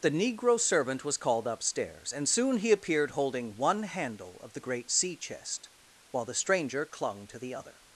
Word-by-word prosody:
The 160 - +4
negro 235 +7 +2
servant 130 - +2
was 145 -1 +1
called 115 +1 0
upstairs, 90 -7 -2
and 145 0 -4
soon 245 - +4
he 225 +1 +1
appeared 165 -8 +3
holding 130 -6 -3
one 185 - +2
handle 125 - -7
of - - -17
the - - -9
great 125 -1 -6
sea 180 -2 +4
chest, - - -8 0.4
while 120 -2 -3
the 125 - -9
stranger 150 -5 +1
clung 100 -9 -6
to - - -15
the 125 0 -9
other. - - -13
145 Hz, 190 wpm, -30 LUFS, 125-195 Hz, 0.4 s, The